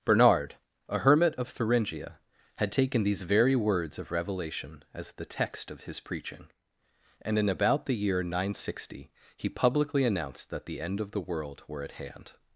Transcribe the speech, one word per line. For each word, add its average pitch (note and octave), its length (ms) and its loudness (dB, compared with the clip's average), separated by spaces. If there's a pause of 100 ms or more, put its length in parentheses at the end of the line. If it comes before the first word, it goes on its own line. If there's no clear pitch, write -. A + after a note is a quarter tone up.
Bernard, G#2 520 6 (340)
a G#2 80 -2
hermit D3 380 4
of B2+ 120 -4
Thuringia, G#2+ 680 -2 (400)
had G#2 140 0
taken C3 320 2
these G2+ 180 2
very G#2+ 340 4
words G2 440 0
of F2 100 -8
Revelation E2+ 760 -4 (120)
as E2+ 160 -8
the - 140 -8
text - 440 -4
of D2+ 140 -12
his - 160 -6
preaching, - 480 -8 (760)
and G#2+ 140 0
in G#2 120 4
about G#2 380 2
the B2+ 100 0
year F#2+ 260 0
nine F2+ 280 0
hundred G2+ 80 -2
sixty - 540 -6 (280)
he G2+ 100 -2
publicly C#3 560 2
announced E2 460 -2
that D2+ 160 -6
the D2+ 160 -6
end F#2+ 180 -2
of G2+ 120 -6
the G2+ 80 -2
world D#2+ 460 -6
were D2 160 -6
at - 100 -8
hand. - 400 -12 (240)